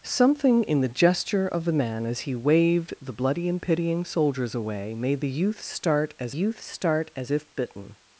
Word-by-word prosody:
Something 260 Hz, -2 st, +4 dB
in 150 Hz, -8 st, +1 dB
the 130 Hz, -, +1 dB
gesture 180 Hz, -, +3 dB
of 170 Hz, -2 st, -3 dB
the 170 Hz, -, +1 dB
man 115 Hz, -6 st, -1 dB
as 120 Hz, +1 st, -3 dB
he 135 Hz, -, -4 dB
waved 165 Hz, +6 st, +3 dB
the 130 Hz, -2 st, -10 dB
bloody 135 Hz, +9 st, -1 dB
and 175 Hz, 0 st, -2 dB
pitying 170 Hz, 0 st, 0 dB
soldiers 140 Hz, -9 st, -1 dB
away 110 Hz, -2 st, -5 dB
made 130 Hz, +4 st, -1 dB
the 140 Hz, -, -1 dB
youth 190 Hz, +11 st, -1 dB
start 150 Hz, -2 st, -1 dB
as 125 Hz, +1 st, -6 dB
youth 205 Hz, -, -2 dB
start 160 Hz, -2 st, -2 dB
as 130 Hz, +1 st, -7 dB
if 150 Hz, +1 st, -2 dB
bitten. 100 Hz, -6 st, -7 dB
150 Hz, 190 wpm, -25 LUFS, 130-175 Hz, -, Something